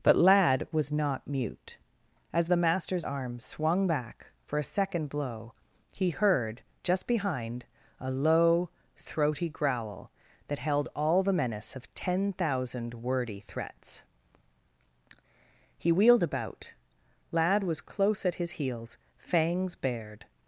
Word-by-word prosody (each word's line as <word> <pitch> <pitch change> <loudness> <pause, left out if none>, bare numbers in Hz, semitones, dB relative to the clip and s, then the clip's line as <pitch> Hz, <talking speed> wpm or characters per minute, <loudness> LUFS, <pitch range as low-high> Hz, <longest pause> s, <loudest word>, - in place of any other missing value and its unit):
But - - +7
Lad 185 -7 +6
was 155 -2 0
not 150 -3 0
mute. 135 -6 -5 0.6
As 170 0 +2
the 180 0 +4
Master's 175 +1 +1
arm 125 -3 -4
swung 160 +9 +2
back 135 -9 -3 0.2
for 150 - -2
a 150 - +3
second 190 -7 0
blow, 120 -6 -5 0.4
he 185 -2 +1
heard, 155 - +1 0.2
just 180 +1 +2
behind, 145 - -2 0.3
a 130 +1 -4
low, 165 +5 +4 0.3
throaty 150 +2 -1
growl 125 -10 -3 0.4
that 145 -3 -4
held 145 +1 0
all 160 +6 +3
the 195 0 +1
menace 115 - -1
of 130 - -12
ten 195 +2 0
thousand 130 -8 -2
wordy 120 -3 -3
threats. - - -6 1.7
He 170 - +2
wheeled 225 +4 +7
about. 165 - -4 0.6
Lad 170 +5 +3
was 165 -4 -1
close 200 0 +1
at 180 -2 +2
his 175 -1 -2
heels, 120 -5 -4 0.2
fangs 175 +2 0
bared 110 -5 -5
155 Hz, 130 wpm, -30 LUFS, 130-180 Hz, 1.7 s, But